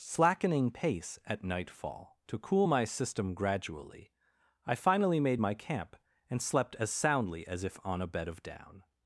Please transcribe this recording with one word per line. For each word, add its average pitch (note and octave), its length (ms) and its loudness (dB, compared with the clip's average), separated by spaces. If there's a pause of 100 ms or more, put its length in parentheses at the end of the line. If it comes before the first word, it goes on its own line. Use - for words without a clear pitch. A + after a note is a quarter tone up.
Slackening E3 680 2
pace A2 540 -2
at - 180 -4
nightfall - 800 -6
to A2+ 140 -6
cool G3 260 4
my C#3 220 4
system G2+ 480 -2
gradually, F#2+ 760 -4 (540)
I - 80 0
finally F#3 460 4
made B2+ 220 4
my G#2 160 2
camp A2 420 -6 (320)
and B2 100 -2
slept - 360 0
as A2 160 -2
soundly A2 560 0
as F2+ 160 -4
if F#2+ 200 -4
on F#2 200 -2
a F2+ 40 -2
bed E2+ 200 -4
of E2+ 160 -10
down. D#2 400 -14 (240)